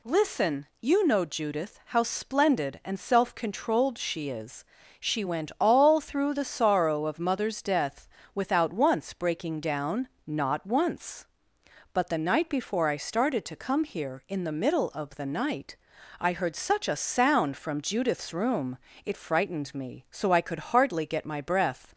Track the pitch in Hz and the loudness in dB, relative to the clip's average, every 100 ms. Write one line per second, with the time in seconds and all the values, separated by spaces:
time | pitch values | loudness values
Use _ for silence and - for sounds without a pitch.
0 | 220 349 415 - 185 143 147 _ 233 381 | 2 2 2 0 0 0 -8 _ 2 4
1 | 349 208 170 - 151 147 190 - - 233 | 4 2 0 -4 -4 -4 -8 -14 -2 0
2 | 233 - - 269 311 247 139 135 - 196 | 0 -6 -2 4 4 4 0 -6 -8 -8
3 | - 240 240 - 214 - - 226 269 233 | 4 4 4 -4 -6 -6 -2 2 2 -2
4 | - 165 143 120 113 - - _ - - | -8 -6 -6 -6 -10 -16 -20 _ -20 -10
5 | - 233 190 165 151 - 208 254 294 311 | -6 -4 -2 -4 -6 0 4 8 8 6
6 | - 285 285 285 277 - 220 202 160 151 | 0 -2 0 0 -4 2 4 4 4 2
7 | 156 151 170 190 214 214 - 185 143 - | -2 -2 -2 0 -2 -4 0 0 0 -6
8 | - - - - 185 180 165 190 302 202 | -20 -20 -10 -6 0 2 2 2 2 2
9 | - - 175 170 170 156 156 143 143 214 | -4 -4 -2 -2 -4 -4 -2 -2 -2 -4
10 | 262 _ - 151 135 151 185 254 349 - | -6 _ -6 -2 0 -2 0 0 0 -2
11 | - - - _ _ _ _ - - 185 | -12 -16 -20 _ _ _ _ -20 -6 -4
12 | 180 160 160 233 339 269 - 185 160 147 | -2 -2 0 0 0 -4 -2 0 0 -2
13 | - 220 277 254 - 156 - 285 311 175 | -2 0 0 -2 -6 -10 -2 -2 -2 -4
14 | 139 131 _ 190 170 151 226 339 185 151 | -6 -8 _ -4 -4 0 0 0 -2 -4
15 | 147 - 139 160 285 156 - - _ - | -10 -8 -6 -4 -4 -6 -10 -20 _ -20
16 | - - 175 175 175 - - 415 - 151 | -20 -4 -2 0 -4 -4 -2 0 0 -4
17 | - - 254 285 147 135 165 147 - 214 | -2 2 4 4 0 -4 -6 -4 -2 -2
18 | 254 175 - 165 233 214 127 127 _ - | -2 -2 -6 -2 -2 0 -4 -8 _ -12
19 | - - - 160 190 165 143 139 127 123 | -8 -8 -2 0 0 -4 -6 -8 -10 -12
20 | _ - 202 175 - 156 - 247 269 165 | _ -4 2 2 2 -8 2 4 4 0
21 | 156 156 - 147 139 185 160 123 - | -2 -4 -4 -6 0 2 2 -2 -16